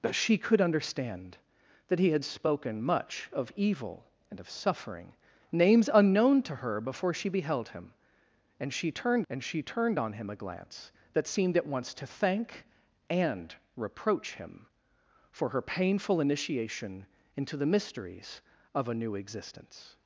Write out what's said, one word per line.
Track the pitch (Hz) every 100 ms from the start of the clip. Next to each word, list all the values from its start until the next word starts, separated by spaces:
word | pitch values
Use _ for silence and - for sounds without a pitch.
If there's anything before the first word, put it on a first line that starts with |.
But | 220
she | 180 - 214
could | - 214
understand, | 175 156 - - 123 92 92 - _ _ _ _ _
that | 175
he | 185
had | 151
spoken | 139 - 151 147 123 107
much | 127 165 - - -
of | - 120 -
evil | 202 160 107 90 - _ _
and | 107
of | 95
suffering, | - 202 - - 87 90 _ _ _ _
names | 165 175 233 220
unknown | 220 202 196 247 277
to | 247 139
her | 123 104
before | 117 131 180
she | 160 196
beheld | 185 147 139 113
him, | 90 90 _ _ _ _ _ _ _
and | 139
she | - 170
turned | - 240 240 185
and | 131
she | - 160
turned | - - 233 170
on | 110
him | 104 101
a |
glance | 101 98 90 90 - - _ _
that | 156 156
seemed | - 185 170
at | 160
once | 131 120
to | -
thank | 135 - 196 196 233 - - _ _ _ _
and | 175 165 98 82 - _
reproach | - 107 - 220 196 -
him | - 85 85 - _ _ _ _ _ _
for | - 131
her | 131
painful | - - 185 196 - 175
initiation | 143 143 - 139 113 - 107 95 98 _ _ -
into | 135 147
the | 143
mysteries | 202 - - 92 90 - - _ _ _ 143
of | 120
a |
new | 117 113 101
existence. | 101 110 - - 123 - - _